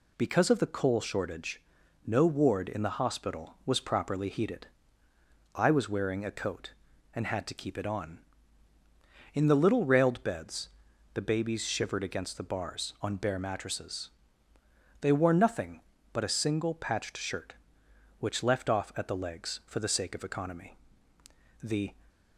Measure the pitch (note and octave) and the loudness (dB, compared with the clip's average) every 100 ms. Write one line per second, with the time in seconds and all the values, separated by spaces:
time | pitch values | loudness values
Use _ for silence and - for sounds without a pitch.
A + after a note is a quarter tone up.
0 | _ - A#2+ - F3+ A3+ D#3+ - C#3 A#2 | _ -4 0 2 4 4 2 2 2 2
1 | - G2+ E2+ E2+ - - _ _ _ _ | 0 -2 -2 -8 -12 -14 _ _ _ _
2 | - A2+ E3+ C#3+ D3 F#2+ F#2 G#2+ G#2+ - | 0 4 4 6 4 4 -2 -2 -4 0
3 | B2+ - G2+ E2 D#2+ - - C3 - G#2+ | -2 -2 -6 -8 -12 -10 -2 -2 0 -2
4 | - F#2+ G2 - G#2 F2 - _ _ _ | 0 -4 -4 -4 -4 -6 -16 _ _ _
5 | _ _ _ _ _ - B2 D3+ G#2 G2+ | _ _ _ _ _ 2 4 4 2 0
6 | G2 F#2+ G2+ - G#2 F2+ - _ _ _ | 0 -2 -6 -4 -6 -6 -16 _ _ _
7 | _ - A2 G#2+ - - - - G2 G#2 | _ -6 -4 -4 -6 -10 -10 -6 -6 -6
8 | D#2+ F2+ _ _ _ _ _ _ _ _ | -8 -16 _ _ _ _ _ _ _ _
9 | _ - - C#3+ D3 C#3+ F3 B3 D3 C3 | _ -20 -8 2 4 6 6 4 6 6
10 | C3 A#2+ A2 E2 D#2+ - - - _ _ | 6 2 -6 -8 -10 -12 -12 -18 _ _
11 | _ - G2+ A2+ A2+ A2 - - G#2+ G2 | _ -6 0 0 0 -4 -4 -4 -2 -2
12 | F#2+ G2 F#2 - F#2+ F#2+ F2 - - - | -4 -4 -6 -10 -6 -4 -4 -8 -10 -6
13 | G#2 G2 G#2 F#2+ F#2+ F#2+ G2 - D#2+ - | -6 -2 -2 -2 -4 -6 -8 -10 -8 -12
14 | - _ _ _ _ _ _ _ _ - | -12 _ _ _ _ _ _ _ _ -2
15 | D3 C#3+ E3 E3+ A3 - F2 E2+ _ _ | 4 6 6 6 6 2 -8 -10 _ _
16 | _ - G#2 - D3+ D#3 E3 D#3+ - A2 | _ -2 0 0 0 0 -2 -4 -2 -2
17 | - - - F2+ - - _ _ _ - | -4 -8 -6 -6 -8 -20 _ _ _ -20
18 | _ _ G#2+ - A2+ B2+ - G#2+ - - | _ _ -4 0 2 2 2 0 0 -8
19 | - F#2+ F2+ E2+ - - _ A2+ G#2 - | -4 -4 -4 -6 -10 -12 _ -6 -2 -2
20 | F2+ - F#2+ - F2+ F2 - - _ _ | -4 -8 -8 -8 -8 -10 -16 -20 _ _
21 | _ _ - _ _ _ A2+ G#2+ G2 - | _ _ -20 _ _ _ -4 -2 -2 -8
22 | _ _ _ | _ _ _